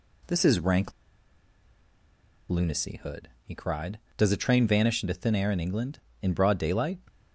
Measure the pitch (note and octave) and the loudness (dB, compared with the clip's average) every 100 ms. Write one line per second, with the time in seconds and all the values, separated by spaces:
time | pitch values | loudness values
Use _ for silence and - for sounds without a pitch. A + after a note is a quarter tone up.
0 | _ _ - F3 E3+ F#2+ F2 F#2 F#2 - | _ _ -4 2 4 4 2 2 0 -10
1 | _ _ _ _ _ _ _ _ _ _ | _ _ _ _ _ _ _ _ _ _
2 | _ _ _ _ - F2 F2 - - - | _ _ _ _ -4 -2 0 -2 -6 -10
3 | D2 D#2 - _ - F2+ F#2 D2+ E2+ G#2 | -10 -12 -16 _ -14 -8 -6 -4 -6 -10
4 | _ - G#2 G2 - B2 A#2 G#2 A2 A2 | _ 0 2 2 2 2 4 4 2 0
5 | F2 F#2 A#2 G#2+ G2 F#2+ E2+ G#2 B2+ - | -4 -2 -2 0 0 -2 -2 -4 -6 -10
6 | _ _ F#2+ E2+ F#2+ G2+ D#2+ G2 D3 F#3 | _ _ -2 2 2 2 0 0 -2 -6
7 | - _ _ | -14 _ _